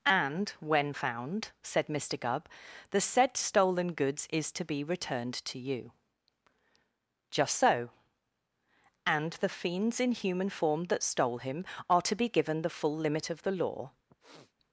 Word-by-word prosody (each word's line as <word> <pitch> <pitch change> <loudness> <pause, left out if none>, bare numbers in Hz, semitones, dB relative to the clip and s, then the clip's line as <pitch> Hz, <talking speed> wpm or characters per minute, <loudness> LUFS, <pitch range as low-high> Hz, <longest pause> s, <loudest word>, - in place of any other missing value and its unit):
"And, 185 +2 +4
when 145 -2 +2
found," 135 - -4
said - - 0
Mister - - -2
Gubb, - - -3 0.4
"the 200 - +3
said 255 +6 +4
stolen 185 -3 +3
goods 145 -2 -1
is 155 -2 -1
to 180 - -3
be 150 -4 -3
returned 140 -6 -3
to 130 - -6
you?" 130 -2 -5 1.4
"Just - - +2
so." 120 -1 +4 1.2
"And 155 +1 +3
the 200 - +2
fiends 200 +7 -1
in 250 -1 +3
human 190 -4 -1
form 165 -3 0
that - - 0
stole 120 -1 +2
him 130 +8 -6 0.3
are 175 -1 +7
to 215 - +1
be 240 +2 +1
given 160 -5 +1
the 175 - -2
full 155 -1 -1
limit 155 +1 -1
of 170 -1 -6
the 195 - 0
law?" 185 - -4
160 Hz, 150 wpm, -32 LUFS, 145-190 Hz, 1.4 s, are